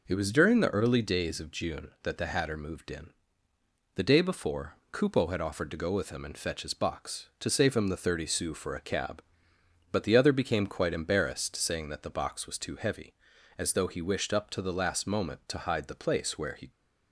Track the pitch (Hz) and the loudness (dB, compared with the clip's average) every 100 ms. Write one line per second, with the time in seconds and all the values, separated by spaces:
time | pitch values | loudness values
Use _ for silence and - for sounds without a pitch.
0 | - 95 101 123 190 240 185 101 120 123 | -2 0 2 6 6 6 4 4 4 2
1 | 104 90 82 - 78 - 85 73 - _ | 2 0 0 -4 -8 -6 -6 -6 -10 _
2 | - 78 82 90 78 78 76 76 - 73 | -6 -4 -2 -2 -2 -6 -8 -10 -10 -14
3 | 82 _ _ _ _ _ _ _ _ - | -14 _ _ _ _ _ _ _ _ -4
4 | 95 147 180 - - 71 71 - _ - | 6 6 6 -2 -2 -4 -8 -14 _ -2
5 | 202 127 82 90 80 - 78 80 85 98 | 2 4 2 0 -2 -4 -6 -4 -2 -2
6 | - 71 71 - 87 80 - - 92 80 | -4 -8 -10 -6 -6 -6 -8 -2 -2 -4
7 | - - - _ 113 - 135 120 98 90 | -10 -12 -12 _ -2 4 4 4 0 0
8 | 90 85 80 - 85 73 - 67 - 82 | 0 0 0 -2 -2 -6 -8 -8 -4 -4
9 | 65 - _ _ _ _ _ _ _ 98 | -4 -8 _ _ _ _ _ _ _ -2
10 | 101 117 143 135 120 110 98 - 87 82 | 6 8 8 4 2 2 2 0 0 0
11 | 80 98 73 - - - - 82 76 73 | 2 2 2 -2 -4 -2 -2 -2 -4 -8
12 | 78 76 69 - - - - - 110 90 | -6 -4 -4 -4 -8 -8 -8 -4 -4 -4
13 | - _ _ - - - 85 - 92 90 | -12 _ _ -20 -20 -4 0 2 0 -2
14 | 85 98 - 104 - - 92 90 90 - | -2 -2 0 0 -2 -4 -2 0 0 -2
15 | - 104 85 65 - - - 80 69 - | -2 -2 -2 -6 -10 -6 -2 -2 -4 -6
16 | - 135 - - 73 - - _ _ _ | -2 0 -2 -6 -6 -8 -16 _ _ _
17 | _ | _